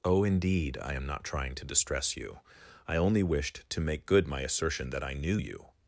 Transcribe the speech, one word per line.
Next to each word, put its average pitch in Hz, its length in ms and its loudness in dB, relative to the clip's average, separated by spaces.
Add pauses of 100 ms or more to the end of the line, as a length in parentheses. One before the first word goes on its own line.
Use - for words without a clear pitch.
"Oh 92 200 4
indeed 92 580 2
I 69 120 -6
am 67 120 -4
not 71 180 -6
trying 67 320 -4
to 67 100 -10
distress 65 520 -2
you. - 220 -12 (480)
I 80 80 -2
only 98 280 4
wished 78 460 0
to - 120 -2
make 78 240 -2
good 95 220 6
my 69 140 -4
assertion 65 480 -2
that 67 140 -6
I 67 100 -6
knew 80 260 -2
you. 50 320 -8 (180)